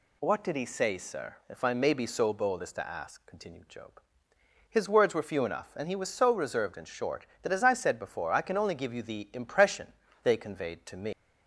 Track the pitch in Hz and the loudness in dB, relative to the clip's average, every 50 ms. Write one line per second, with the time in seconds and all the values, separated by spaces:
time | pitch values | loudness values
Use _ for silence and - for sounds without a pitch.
0 | _ _ _ _ - 160 208 202 - 196 160 139 123 - - - 131 110 95 90 | _ _ _ _ 0 0 0 0 0 -4 -4 -4 -4 -6 -2 0 0 0 0 -4
1 | - - - 69 58 52 - - _ _ 101 - - 123 123 123 131 135 151 131 | -8 -10 -10 -10 -10 -10 -14 -18 _ _ -6 -2 0 0 2 4 4 2 2 2
2 | 120 110 - - 117 107 101 101 107 101 92 87 90 - - - 85 - 85 80 | -2 -4 0 0 2 2 2 0 -2 -2 -2 -4 -6 -8 -8 -8 -8 -6 -8 -10
3 | 71 - - - _ - - 87 - 87 85 87 90 _ - - - - _ - | -10 -12 -14 -20 _ -20 -20 -18 -18 -18 -18 -18 -20 _ -18 -18 -18 -18 _ -20
4 | _ _ _ _ _ _ _ _ _ _ _ _ _ _ _ 226 185 190 202 214 | _ _ _ _ _ _ _ _ _ _ _ _ _ _ _ 0 2 6 6 6
5 | 208 180 - 160 147 - 156 143 123 104 85 65 - - - - 147 170 190 196 | 6 6 2 -2 -4 0 0 0 2 0 -2 -4 -8 -10 -10 -8 -6 -4 -4 -4
6 | 190 185 - - 262 247 240 202 151 120 - 120 107 92 87 87 82 - - - | -6 -8 0 4 4 4 4 2 0 0 0 -2 -2 -2 -4 -10 -14 -14 -8 -6
7 | - 87 67 - - _ - _ - - 185 190 240 254 151 - - 151 123 117 | -6 -6 -6 -8 -12 _ -20 _ -4 -4 -2 4 4 4 4 4 0 0 0 0
8 | - - - 107 85 82 95 135 - - 185 202 214 202 175 123 135 120 117 120 | -6 -10 -6 -4 0 2 2 0 0 0 -2 0 0 0 -2 -4 -4 -6 -6 -6
9 | 110 110 110 104 104 _ - 123 120 - - - 202 - - - 90 - - _ | -6 -6 -8 -8 -8 _ -10 -10 -10 0 6 6 6 6 6 -8 -10 -16 -18 _
10 | _ _ _ _ _ 127 113 110 - 110 98 87 92 85 85 80 _ - - 92 | _ _ _ _ _ 2 2 2 0 -10 -8 -6 -6 -6 -6 -10 _ -14 -12 -8
11 | 98 110 - _ _ _ _ _ _ | -8 -8 -8 _ _ _ _ _ _